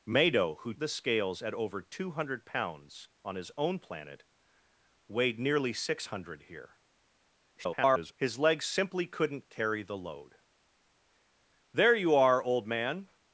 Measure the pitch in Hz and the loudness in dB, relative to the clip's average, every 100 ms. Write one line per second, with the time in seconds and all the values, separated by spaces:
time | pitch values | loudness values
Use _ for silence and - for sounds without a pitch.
0 | - 123 170 123 85 76 120 117 151 - | 2 4 4 4 2 -2 -10 -6 -6 -4
1 | 131 113 95 90 113 104 110 98 - - | 0 0 0 -4 -6 -4 -6 -6 -10 -10
2 | 185 151 147 123 - 131 98 76 73 - | -8 -6 -6 -8 -6 -4 -4 -6 -16 -20
3 | - _ 101 92 87 - 156 185 - 80 | -20 _ -10 -8 -10 -4 -4 -4 -8 -12
4 | 73 69 _ _ _ _ _ _ _ _ | -12 -18 _ _ _ _ _ _ _ _
5 | _ 107 123 110 131 147 127 107 - 156 | _ 0 0 0 0 0 0 -4 -6 -6
6 | - 98 85 76 - 80 - _ _ _ | -6 -10 -10 -14 -16 -18 -18 _ _ _
7 | _ _ _ _ _ _ 90 85 131 131 | _ _ _ _ _ _ -6 2 4 4
8 | - _ 131 113 156 156 - - 196 185 | 0 _ -4 2 2 2 -2 -2 -2 -2
9 | 175 - 156 139 _ - 110 107 101 101 | -4 -2 -2 -2 _ -4 -2 -2 -4 -8
10 | 87 73 71 _ _ _ _ _ _ _ | -8 -12 -16 _ _ _ _ _ _ _
11 | _ _ _ _ _ _ _ 131 220 233 | _ _ _ _ _ _ _ 4 4 6
12 | 175 143 131 127 123 123 107 117 120 175 | 6 8 8 6 4 0 0 -2 -2 -4
13 | 196 _ _ | -12 _ _